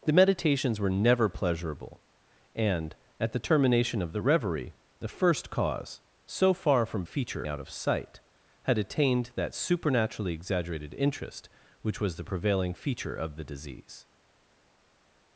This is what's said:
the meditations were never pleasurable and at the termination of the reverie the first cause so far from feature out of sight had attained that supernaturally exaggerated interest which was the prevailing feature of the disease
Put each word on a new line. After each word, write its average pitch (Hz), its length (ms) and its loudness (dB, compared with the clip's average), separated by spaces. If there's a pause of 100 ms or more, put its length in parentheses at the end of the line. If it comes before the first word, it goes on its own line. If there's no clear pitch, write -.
the 151 60 2
meditations 151 640 4
were 101 100 2
never 110 400 4
pleasurable 85 720 -4 (540)
and 87 400 0 (240)
at 110 140 -2
the 123 60 -2
termination 123 600 4
of 82 120 -4
the 101 80 -2
reverie 95 520 0 (260)
the 113 80 -8
first - 440 0
cause - 500 -2 (240)
so 190 300 2
far 127 320 2
from 92 180 -4
feature - 420 -6
out 73 120 -4
of 69 120 -10
sight - 500 -4 (420)
had 123 140 2
attained 123 580 0
that 85 200 -4
supernaturally 113 800 0
exaggerated 82 580 -4
interest - 560 -4 (320)
which 107 200 -4
was 92 160 -2
the 82 140 -8
prevailing 92 440 0
feature 98 400 -4
of 76 220 -6
the 78 80 -8
disease 71 600 -12 (1300)